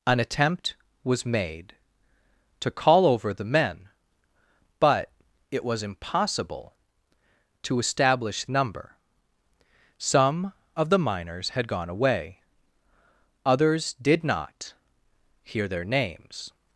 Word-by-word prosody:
An 125 -1 +5
attempt 145 +8 0 0.3
was 125 -1 0
made 95 -8 -4 0.8
to - - -2
call 175 +4 +6
over 110 -8 +2
the 110 - -9
men, 105 - 0 0.9
but - - +4 0.4
it - - -3
was 115 -3 -3
impossible 100 -2 -4 0.9
to 125 - -1
establish 120 -3 +2
number. 130 -5 -2 1.0
Some 150 +8 +2 0.2
of 160 -1 0
the 195 - +6
miners 90 - -3
had 125 -3 -3
gone 85 -4 -5
away, 100 -2 0 1.1
others 155 +4 +3
did 155 +6 +3
not 140 - -4 0.7
hear 105 -2 -4
their 90 -2 -5
names. 130 +6 -3
125 Hz, 105 wpm, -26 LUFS, 100-145 Hz, 1.1 s, call